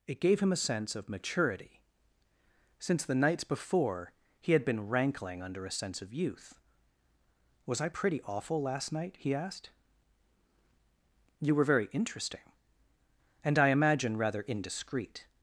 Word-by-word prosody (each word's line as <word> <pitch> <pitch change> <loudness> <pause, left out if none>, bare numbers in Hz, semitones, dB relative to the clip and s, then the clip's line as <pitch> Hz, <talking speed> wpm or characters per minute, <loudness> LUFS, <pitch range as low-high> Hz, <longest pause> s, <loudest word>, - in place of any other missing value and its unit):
It 140 - -7
gave 190 +3 +6
him 195 -1 +4
a 180 - +1
sense 110 -5 -1
of 105 -1 -10
maturity 95 -8 -2 1.0
Since 170 -4 0
the 135 -4 -1
nights 145 +6 +4
before 90 - -1 0.3
he - - -1
had 160 - +6
been 110 -6 -1
rankling 120 -7 -1
under 95 +1 -9
a 95 - -9
sense 95 -3 -4
of 100 +3 -13
youth. 175 +5 -5 1.1
"Was 125 +4 -2
I 160 - 0
pretty 170 -4 -1
awful 105 +10 -3
last 135 +2 -3
night?" 175 +4 -5
he 140 -2 -1
asked. 180 +6 -7 1.7
"You 150 0 +3
were 145 0 +5
very 130 -9 +4
interesting. - - -4 0.9
And 150 +1 +2
I 140 -2 +9
imagine 135 -5 +4
rather 105 -2 -1
indiscreet." 95 -2 -6
135 Hz, 145 wpm, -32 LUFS, 105-155 Hz, 1.7 s, I